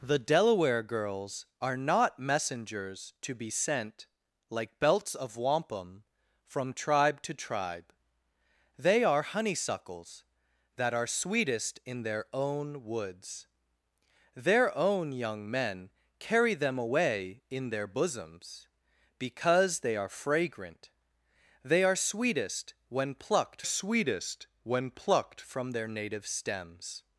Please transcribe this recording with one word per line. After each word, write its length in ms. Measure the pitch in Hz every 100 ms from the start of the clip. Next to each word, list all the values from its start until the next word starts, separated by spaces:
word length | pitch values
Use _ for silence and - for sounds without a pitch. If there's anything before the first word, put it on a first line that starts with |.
The 140 | 127 143
Delaware 640 | 117 156 220 214 151 117
girls 640 | 107 113 104 98 101 - - _
are 160 | 131 127
not 400 | 139 196 240 -
messengers 960 | 135 147 - 123 110 107 95 95 - _
to 140 | -
be 160 | 117 113
sent, 560 | - - 139 107 - - _ _ _ _
like 300 | 113 113 _
belts 340 | 147 196 -
of 240 | - 131 113
wampum, 680 | 123 156 160 104 90 95 _ _ _ _
from 300 | _ 143 131
tribe 480 | 123 - 147 147 143
to 140 | -
tribe. 580 | 151 - 113 90 87 - _ _ _ _ _ _ _ _ -
They 240 | 147 220
are 180 | 214 147
honeysuckles, 1000 | 147 202 220 165 - 98 - 87 85 - _ _ _ _ _
that 200 | - 120
are 100 | 117
sweetest 720 | 120 - 180 226 170 113 - -
in 160 | - 123
their 240 | 110 107 -
own 500 | 131 139 147 147 143
woods; 600 | 110 113 98 92 - - - _ _ _ _ _ _ _ _
their 420 | 131 131 226 254
own 360 | 139 180 196 156
young 400 | 127 113 107 104
men 400 | 127 117 92 92 _ _ _
carry 380 | - 233 233
them 240 | 170 143 131
away 640 | 117 139 165 104 92 110 _
in 180 | 131 127
their 160 | 107
bosoms, 840 | 101 107 175 127 80 85 - - - _ _ _ _ _
because 600 | 127 - 170 175 190 165
they 140 | 123
are 140 | 107 98
fragrant; 800 | - 139 151 170 - 87 80 - _ _ _ _ _ _ _
they 200 | 131 170
are 120 | 190
sweetest 800 | 185 - 208 247 160 95 - - _ _
when 240 | 123 135
plucked 480 | 131 - 202 123 -
sweetest 840 | - - 190 233 156 92 - - - _
when 260 | 110 123 131
plucked 520 | - - 170 - -
from 320 | - 135 127
their 160 | 120 110
native 400 | 110 104 107 -
stems. 760 | - - 101 85 87 - - _